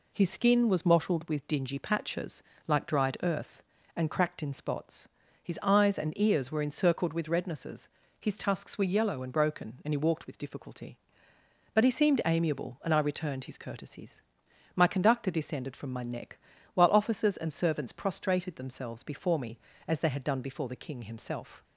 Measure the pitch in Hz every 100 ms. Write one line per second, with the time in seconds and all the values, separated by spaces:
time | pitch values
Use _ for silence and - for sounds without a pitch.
0 | _ - 190 - 240 240 240 185 170 170
1 | - 170 - 151 - 147 131 139 - 208
2 | - - - - _ - - 147 - 147
3 | 135 - 180 156 - - _ _ _ -
4 | 160 - 180 - 143 139 - 131 - -
5 | - _ _ _ - 156 160 202 202 190
6 | 151 - 214 160 127 151 147 - 180 160
7 | 170 156 151 170 180 151 - 113 - _
8 | _ _ 214 - - 190 - - 190 196
9 | 220 135 127 139 151 151 110 123 151 147
10 | 156 160 - - 147 135 - - 117 120
11 | _ _ _ _ _ _ _ - 247 -
12 | 302 277 170 165 165 139 - 120 165 156
13 | 147 - 151 135 143 - - 120 - -
14 | 110 - _ _ _ _ _ - 175 190
15 | 196 240 - 160 - 143 127 - 135 127
16 | 120 120 - - _ - - - 175 208
17 | 202 214 214 - 165 - 170 156 127 -
18 | 196 - - 185 175 - 131 - 123 117
19 | - 143 180 160 120 120 _ - - 160
20 | 156 135 135 135 131 - 127 127 - 131
21 | 104 113 - 139 - - _